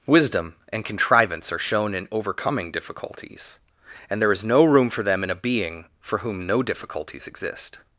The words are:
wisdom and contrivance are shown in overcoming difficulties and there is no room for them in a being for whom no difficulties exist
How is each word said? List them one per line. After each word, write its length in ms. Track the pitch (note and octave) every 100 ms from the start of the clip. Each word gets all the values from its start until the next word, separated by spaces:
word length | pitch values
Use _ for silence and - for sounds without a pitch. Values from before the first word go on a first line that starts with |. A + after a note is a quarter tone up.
| -
wisdom 480 | D#3+ C#3 F#2 E2 - -
and 100 | A2
contrivance 680 | - G2+ - A#2 G#2+ E2 -
are 80 | E2+
shown 340 | - G#2+ G#2+
in 140 | F#2+ F#2
overcoming 600 | A2 G2+ - - C3+ E2+
difficulties 880 | D#2+ - - - - - - - - _ _ - - -
and 100 | G#2
there 120 | G#2+
is 120 | F#2+
no 220 | A2 B2+
room 240 | E3 C#3 B2
for 140 | A#2
them 200 | G2+ F#2+
in 60 | F#2+
a 60 |
being 500 | F2+ B2 A#2+ E2+ E2 - _
for 200 | - A2
whom 260 | A#2 F#2+ F2+
no 160 | A#2
difficulties 680 | A#2 F2 - - D#2 - -
exist 520 | - - - - - _